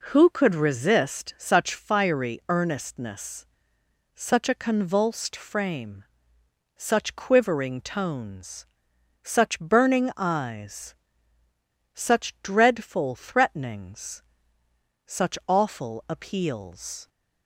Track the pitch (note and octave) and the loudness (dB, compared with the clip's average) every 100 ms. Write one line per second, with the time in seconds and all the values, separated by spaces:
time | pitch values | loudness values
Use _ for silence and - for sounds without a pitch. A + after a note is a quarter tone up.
0 | - C#4 E4+ - C4 D#3+ D3+ A#2+ D3 A3 | 2 6 6 6 2 4 0 0 2 2
1 | C#3 - - - - F#3 - - - G#3 | 2 -6 -14 -14 2 4 4 -10 -2 0
2 | F#3+ D3 B2 A#2 - F3 F3 C#3 - - | 2 0 -4 -6 -2 0 0 -4 -8 -10
3 | A#2+ G2 - - _ _ _ _ _ _ | -10 -10 -12 -16 _ _ _ _ _ _
4 | _ _ - A#3+ - B3+ - G#3+ F3+ G3 | _ _ 0 0 2 -4 0 0 2 2
5 | A3 - - - - G#3+ G3 D#3 A2 G2+ | 2 -2 -10 -12 -8 -4 -4 -6 -10 -14
6 | - _ _ _ _ _ _ _ - G#3+ | -20 _ _ _ _ _ _ _ -2 -2
7 | - - - B3+ G#3 D3+ C3 B2+ - G3+ | -2 -14 4 4 4 -2 -4 -6 -8 -6
8 | F#3+ C#3 G#2+ F#2+ - - - _ _ _ | -4 -6 -8 -12 -16 -18 -20 _ _ _
9 | _ _ - - A3 - D#3+ A3+ C4 B3+ | _ _ -2 2 2 0 4 4 6 2
10 | B3+ - F#3 D#3+ B2 A2 G2+ - - _ | 0 -2 -2 -2 -4 -10 -14 -14 -18 _
11 | _ _ _ _ _ _ _ _ _ - | _ _ _ _ _ _ _ _ _ -10
12 | - A#3 - _ - G3 A#3+ A#3 - F#3+ | 0 0 0 _ -2 4 4 4 -6 -4
13 | C#3 A#2+ - B3 C4 D3+ B2+ G#2 F#2 G#2 | -4 -6 -4 0 2 0 -8 -10 -14 -16
14 | - - _ _ _ _ _ _ _ _ | -16 -16 _ _ _ _ _ _ _ _
15 | _ - F3+ - - F#3+ G#3+ - A#2+ A2 | _ -2 -2 -2 0 2 2 -4 -10 -10
16 | - D#3+ - G3 E3+ A2+ F#2 - - - | -10 -10 -6 -4 -2 -4 -12 -16 -14 -14
17 | - _ _ _ | -16 _ _ _